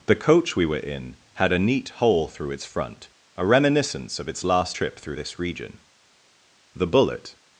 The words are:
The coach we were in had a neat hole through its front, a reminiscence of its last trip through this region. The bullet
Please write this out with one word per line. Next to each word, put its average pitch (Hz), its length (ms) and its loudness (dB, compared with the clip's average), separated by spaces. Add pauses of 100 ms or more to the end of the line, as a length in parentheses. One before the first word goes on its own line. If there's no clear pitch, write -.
The 107 80 6
coach 170 400 2
we 90 100 2
were 76 140 -2
in 65 360 -10 (180)
had 92 200 2
a 90 60 2
neat 127 300 0
hole 87 380 2
through 71 240 -8
its 69 140 -10
front, - 440 -8 (280)
a 92 80 -2
reminiscence 135 760 2
of 69 80 -8
its 76 160 -8
last 90 320 2
trip - 260 -4
through 73 180 -10
this 71 260 -10
region. 85 400 -8 (960)
The 87 120 -2
bullet 90 480 2 (240)